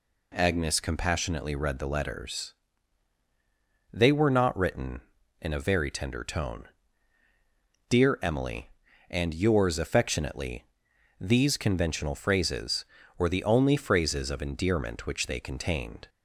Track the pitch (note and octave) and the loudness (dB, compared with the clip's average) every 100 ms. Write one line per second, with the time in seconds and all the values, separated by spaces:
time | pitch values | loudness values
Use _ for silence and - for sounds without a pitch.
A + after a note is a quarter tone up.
0 | _ _ _ - F2 E2+ D#2+ - - D#2+ | _ _ _ 0 2 2 0 -2 -2 -2
1 | F2 E2+ - D#2+ D2+ C#2+ D2 C2 C#2 D2 | 0 0 -2 -4 -4 -2 -2 -2 -4 -2
2 | C#2 - - - - _ _ _ _ _ | -4 -8 -10 -10 -12 _ _ _ _ _
3 | _ _ _ _ _ _ _ _ _ - | _ _ _ _ _ _ _ _ _ 4
4 | A#2+ D3 D3 B2+ B2 G2 F2 C2+ C2 B1 | 4 6 4 6 4 2 0 0 -8 -8
5 | _ _ _ _ D#2+ D2 E2 F#2+ C#2+ - | _ _ _ _ -4 -2 0 0 0 -4
6 | C#2 A#1+ - E2+ C2+ A1+ - _ _ _ | -6 -6 -6 -4 -6 -8 -16 _ _ _
7 | _ _ _ _ _ _ _ _ _ A#2+ | _ _ _ _ _ _ _ _ _ 4
8 | C3+ - F2 D2 B1+ A1+ - - _ _ | 4 2 -4 -4 -6 -8 -14 -20 _ _
9 | _ F2 E2+ D#2+ G#2+ G#2+ F#2 E2+ D#2+ A#2 | _ -2 -2 2 4 6 4 0 2 2
10 | - - C#2+ - C2 A#1+ _ _ _ _ | 2 -2 -4 -6 -8 -8 _ _ _ _
11 | _ _ F#2 B2 C#3+ - - F2+ E2+ - | _ _ 2 4 4 2 0 2 0 0
12 | D2+ C#2+ - F#2+ E2 B1 A#1 - - - | -4 -4 0 2 0 -4 -4 -6 -6 -20
13 | - - F2 F#2 - A#2+ C#3 C#3+ - F#2+ | -20 -2 0 2 2 4 4 2 2 2
14 | D#2 C#2+ C2+ C#2 C#2+ C2+ F2+ E2+ A#1 A1+ | 2 -2 -4 -4 -6 -2 0 0 -2 -6
15 | - C#2 - B1+ - C2+ - D#2 A1+ G#1 | -8 -6 -4 -6 -6 -6 -2 -2 -4 -14
16 | - _ | -20 _